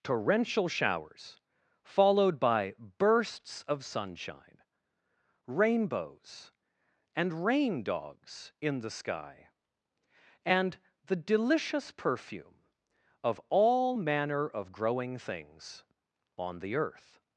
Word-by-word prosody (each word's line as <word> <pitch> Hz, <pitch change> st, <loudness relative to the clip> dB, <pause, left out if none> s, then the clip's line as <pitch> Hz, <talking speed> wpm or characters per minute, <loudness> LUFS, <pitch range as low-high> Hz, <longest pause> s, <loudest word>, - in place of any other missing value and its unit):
Torrential 210 Hz, -, +2 dB
showers 85 Hz, -, -2 dB, 0.4 s
followed 195 Hz, -4 st, +5 dB
by 105 Hz, -5 st, +2 dB, 0.2 s
bursts 220 Hz, +2 st, +2 dB
of 145 Hz, -2 st, -2 dB
sunshine, 95 Hz, -7 st, -9 dB, 0.9 s
rainbows, 215 Hz, -, -1 dB, 0.6 s
and 170 Hz, +1 st, -1 dB
rain 235 Hz, -, +2 dB
dogs -, -, -8 dB
in 145 Hz, -3 st, -1 dB
the 110 Hz, -2 st, -7 dB
sky, -, -, -8 dB, 1.0 s
and 185 Hz, 0 st, +3 dB, 0.3 s
the 190 Hz, -, 0 dB
delicious 240 Hz, -, +1 dB
perfume -, -, -5 dB, 0.6 s
of -, -, 0 dB
all 250 Hz, +4 st, +5 dB
manner 145 Hz, -6 st, 0 dB
of 100 Hz, -9 st, -8 dB
growing 125 Hz, +5 st, -2 dB
things 80 Hz, -7 st, -11 dB, 0.5 s
on 90 Hz, 0 st, -7 dB
the 95 Hz, +3 st, -6 dB
earth. -, -, -5 dB
160 Hz, 95 wpm, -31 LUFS, -, 1.0 s, followed